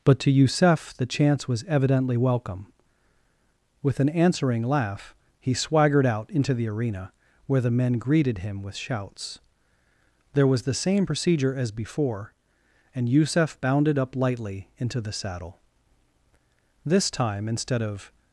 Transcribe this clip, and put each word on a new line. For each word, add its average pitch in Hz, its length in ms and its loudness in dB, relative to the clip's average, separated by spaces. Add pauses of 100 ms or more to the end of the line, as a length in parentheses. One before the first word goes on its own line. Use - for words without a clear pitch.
But 139 160 6
to 147 120 2
Yusef 139 640 4
the 131 80 -2
chance 147 420 0
was 117 200 -4
evidently 131 500 2
welcome. 117 500 -2 (1160)
With 139 160 0
an 139 100 2
answering 151 580 2
laugh, 120 460 -4 (260)
he 131 140 -2
swaggered 147 520 4
out 110 260 -2
into 143 220 0
the 117 140 -2
arena, 107 440 -6 (340)
where 135 160 0
the 120 100 0
men 123 220 2
greeted 123 460 0
him 98 220 -8
with 98 140 -12
shouts. - 640 -10 (920)
There 139 140 4
was 131 160 2
the 131 100 -2
same 190 320 0
procedure 143 520 0
as 123 160 -4
before, 110 600 -6 (600)
and 120 140 -2
Yusef 151 520 2
bounded 143 380 2
up 131 180 -4
lightly 117 520 -4 (100)
into 120 220 -4
the 107 120 -8
saddle. 87 460 -10 (1300)
This 185 240 2
time, 107 380 -4
instead 117 340 -2
of 104 320 -8 (180)